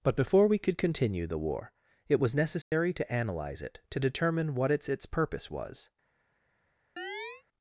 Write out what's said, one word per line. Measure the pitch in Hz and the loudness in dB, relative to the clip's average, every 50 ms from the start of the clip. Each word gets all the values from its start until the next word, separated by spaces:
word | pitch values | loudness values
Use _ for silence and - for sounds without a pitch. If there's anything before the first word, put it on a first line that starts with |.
| _ | _
But | 131 - | 0 2
before | - 131 - - 190 208 | 2 2 6 6 6 8
we | 208 214 | 8 4
could | 208 - - 175 - | 4 2 0 0 2
continue | - 170 156 - 135 107 95 87 85 | 0 0 2 2 0 0 2 0 -2
the | 82 82 | -2 -2
war, | 78 78 78 69 - - - _ _ _ _ _ _ _ | -2 0 -2 -2 -4 -6 -12 _ _ _ _ _ _ _
it | _ 147 127 | _ 2 4
was | 135 113 123 | 4 2 2
necessary | 143 160 156 - 170 - _ 156 160 170 180 180 | 0 0 0 -2 -6 -4 _ -2 0 0 -2 -2
to | - - - | -4 -4 -2
analyze | 120 120 117 107 90 80 73 73 71 71 | -2 -2 -2 -2 -4 -4 -6 -6 -6 -8
it | 67 - _ - _ _ | -10 -10 _ -16 _ _
to | - 139 | -4 0
determine | 135 131 - - 170 165 165 165 160 156 139 | 0 0 0 0 0 0 0 0 -2 -2 0
what | 123 131 135 | 0 2 2
its | 147 143 - - | 2 0 0 -4
its | 139 - - | -4 -4 -6
purpose | - - 165 160 - - 67 - - | -6 -2 -2 0 0 -2 -8 -8 -8
was. | 76 69 55 50 50 - - - _ _ _ _ _ _ _ _ _ _ _ _ _ _ _ _ _ _ _ _ _ 359 370 392 415 403 427 - 494 508 _ _ _ _ | -8 -8 -8 -8 -10 -14 -18 -18 _ _ _ _ _ _ _ _ _ _ _ _ _ _ _ _ _ _ _ _ _ -10 -8 -8 -6 -8 -8 -10 -12 -16 _ _ _ _